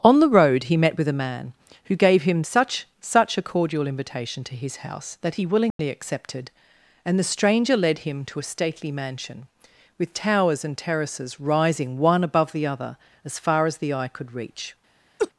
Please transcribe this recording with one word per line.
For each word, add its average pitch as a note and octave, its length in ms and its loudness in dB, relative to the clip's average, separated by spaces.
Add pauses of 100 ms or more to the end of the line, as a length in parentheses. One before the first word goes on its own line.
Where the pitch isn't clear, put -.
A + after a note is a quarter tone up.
On C4 160 10
the D#4 100 6
road D3 340 6
he E3 140 2
met D#3+ 200 2
with D#3 100 0
a C#3+ 140 -2
man B2+ 320 -4 (320)
who G3 100 -2
gave F#3 280 4
him E3+ 200 0
such - 440 -2 (120)
such - 380 2
a G3 60 -2
cordial D#3+ 440 -2
invitation C3 580 -8
to C3 100 -12
his B2+ 220 -8
house - 440 -14
that E3+ 140 -4
he G3 120 -4
willingly G#3 440 0
accepted; - 640 -10 (520)
and F3+ 140 2
the F3+ 60 2
stranger A3+ 500 2
led E3 240 0
him C#3 280 -8
to - 120 -10
a C#3+ 60 -8
stately D#3+ 480 -6
mansion, C3 560 -10 (500)
with F3 140 -4
towers F#3+ 500 2
and D3 140 -6
terraces D3+ 640 -6
rising D3 580 0
one E3+ 240 4
above D#3+ 300 2
the D3+ 120 -2
other C3 320 -8 (280)
as - 160 -10
far D#3 260 2
as D#3 120 -4
the D3 140 -4
eye C3 140 -4
could B2+ 240 -12
reach. - 460 -12 (640)